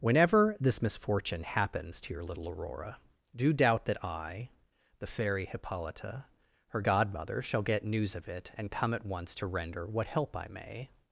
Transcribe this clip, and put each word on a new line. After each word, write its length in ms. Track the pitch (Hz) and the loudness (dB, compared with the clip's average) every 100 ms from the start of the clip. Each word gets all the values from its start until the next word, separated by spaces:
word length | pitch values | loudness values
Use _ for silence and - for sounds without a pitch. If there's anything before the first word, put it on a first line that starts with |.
Whenever 540 | 117 139 175 214 214 208 | 6 6 8 8 6 4
this 220 | 131 - | 2 4
misfortune 600 | 110 - - 101 - 85 | 2 0 0 0 0 -6
happens 580 | 80 110 101 - 82 - | -2 0 0 -2 -4 -8
to 100 | - | -6
your 120 | 85 | -6
little 260 | 85 78 82 | -6 -6 -6
Aurora, 480 | 85 80 - 98 - _ _ _ | -6 -6 -6 -10 -12 _ _ _
do 180 | 120 139 | 0 2
doubt 320 | 143 127 113 - | 6 6 4 0
that 200 | 107 | -2
I, 460 | 90 82 80 92 123 _ _ _ _ _ | -4 -6 -6 -8 -12 _ _ _ _ _
the 80 | 101 | -8
Fairy 400 | - 107 98 90 | -2 0 0 -2
Hippolyta, 800 | - - 92 80 - 101 123 - _ _ _ _ | -8 -6 -4 -6 -8 -10 -10 -12 _ _ _ _
her 140 | 110 | 0
godmother, 640 | 104 98 107 87 82 - | 4 4 4 -2 -4 -4
shall 180 | - 120 | 0 0
get 240 | 104 104 | 2 0
news 300 | 104 110 104 | 2 0 0
of 120 | 90 - | -2 -8
it 240 | 90 - - | -10 -10 -8
and 140 | 104 | -6
come 240 | - 117 | -2 0
at 100 | 117 | 0
once 300 | 107 90 87 | -4 -6 -6
to 100 | - | -6
render 400 | 98 90 82 87 | -4 -2 -4 -6
what 220 | 87 107 110 | -4 -2 0
help 280 | 160 143 | -2 -2
I 120 | 87 85 | -6 -8
may.' 400 | 95 - 110 135 _ _ | -12 -12 -12 -12 _ _